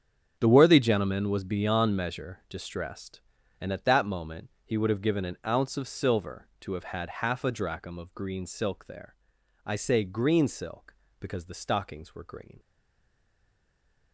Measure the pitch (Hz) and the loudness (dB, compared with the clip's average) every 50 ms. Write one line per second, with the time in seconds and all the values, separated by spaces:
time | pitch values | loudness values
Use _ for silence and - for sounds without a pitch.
0 | _ _ _ _ _ _ _ _ 117 113 117 135 156 170 170 147 117 113 107 101 | _ _ _ _ _ _ _ _ 4 8 10 10 10 10 10 8 8 6 2 2
1 | 101 98 98 98 101 101 101 101 95 92 104 101 104 104 110 113 113 110 101 95 | 2 0 0 0 0 0 -2 -2 -2 -2 -2 0 2 2 2 2 2 2 2 0
2 | 90 85 - - 76 87 92 - _ _ - 92 - - - 95 85 69 - - | -2 -4 -6 -8 -12 -12 -14 -16 _ _ -12 -12 -12 -8 -6 -6 -6 -6 -8 -14
3 | - - - - _ _ _ _ _ _ _ _ 92 95 98 - _ 127 127 139 | -18 -20 -20 -20 _ _ _ _ _ _ _ _ -6 -6 -6 -2 _ 2 4 4
4 | 107 104 95 87 82 78 80 82 - - _ _ _ _ 113 107 107 110 107 98 | 2 0 -4 -6 -6 -8 -10 -12 -14 -18 _ _ _ _ -2 0 2 2 0 2
5 | 98 110 101 101 92 90 90 - - 107 117 131 135 131 - 143 127 - - - | 0 -2 0 0 -4 -6 -8 -8 -4 0 0 0 0 -2 -4 -8 -8 -8 -8 -2
6 | - 131 117 107 90 76 60 - - _ _ _ - - 92 87 - - - 92 | 0 2 2 2 -2 -6 -14 -14 -18 _ _ _ -8 -6 -6 -6 -6 -8 -8 -8
7 | 87 87 - - - 117 123 - - 131 117 - 101 85 80 80 - 90 87 87 | -8 -8 -6 -4 -4 -4 -4 -2 -2 -4 -2 -2 -4 -4 -4 -8 -10 -12 -10 -10
8 | 87 90 _ - 98 95 95 95 92 - - - 113 101 92 _ - - - - | -12 -14 _ -8 -6 -6 -6 -6 -8 -10 -6 -4 -4 -4 -4 _ -12 -16 -16 -16
9 | - - _ _ _ _ _ _ _ _ _ _ _ - 107 104 - - 127 113 | -16 -20 _ _ _ _ _ _ _ _ _ _ _ -6 -6 -4 0 2 2 2
10 | 104 92 92 110 120 147 165 170 147 120 - - 87 82 - - _ - _ _ | 2 0 -2 0 2 4 4 4 4 2 0 -6 -10 -12 -12 -16 _ -20 _ _
11 | _ _ _ _ - - - 92 82 90 85 - - - 113 101 92 - - 76 | _ _ _ _ -10 -8 -8 -8 -8 -10 -14 -12 -4 -2 -2 -2 -2 -6 -14 -16
12 | 80 - _ - 87 - - - - - - - _ _ _ _ _ _ _ _ | -16 -16 _ -16 -14 -14 -14 -16 -16 -18 -20 -20 _ _ _ _ _ _ _ _
13 | _ _ _ _ _ _ _ _ _ _ _ _ _ _ _ _ _ _ _ _ | _ _ _ _ _ _ _ _ _ _ _ _ _ _ _ _ _ _ _ _
14 | _ _ | _ _